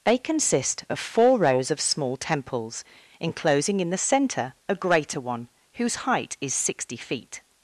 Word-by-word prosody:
They 225 - +5
consist 310 +3 +1
of - - -4
four 245 +3 +5
rows 130 - +3
of 155 - -1
small 135 -3 +1
temples, 130 -7 -5 0.3
enclosing 165 +3 +1
in 170 - -3
the 190 - -2
centre 265 - +1
a 200 - 0
greater 170 -6 +1
one, 120 -2 -7 0.2
whose 240 +2 -3
height 245 - 0
is 135 -2 -2
sixty - - -1
feet. - - -9
160 Hz, 155 wpm, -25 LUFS, -, 0.3 s, They